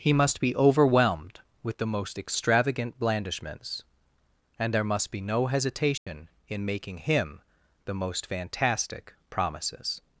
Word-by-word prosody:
He 150 Hz, -2 st, +5 dB
must 145 Hz, 0 st, +4 dB
be 125 Hz, -1 st, +1 dB
overwhelmed 125 Hz, -, +5 dB, 0.2 s
with 115 Hz, -1 st, -5 dB
the 115 Hz, -, -2 dB
most 105 Hz, -3 st, -4 dB
extravagant 120 Hz, +4 st, +2 dB
blandishments, 110 Hz, -7 st, -3 dB, 0.7 s
and 115 Hz, 0 st, -1 dB
there 110 Hz, -1 st, +3 dB
must 105 Hz, -1 st, 0 dB
be 105 Hz, -, -6 dB
no 110 Hz, +5 st, +1 dB
hesitation 130 Hz, -, -1 dB, 0.2 s
in 100 Hz, -1 st, -5 dB
making 100 Hz, -3 st, -6 dB
him 145 Hz, -, +1 dB, 0.4 s
the 100 Hz, -, -5 dB
most 95 Hz, -2 st, -3 dB
fantastic 90 Hz, -2 st, -2 dB, 0.2 s
promises. -, -, -3 dB
115 Hz, 130 wpm, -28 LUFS, 100-130 Hz, 0.7 s, He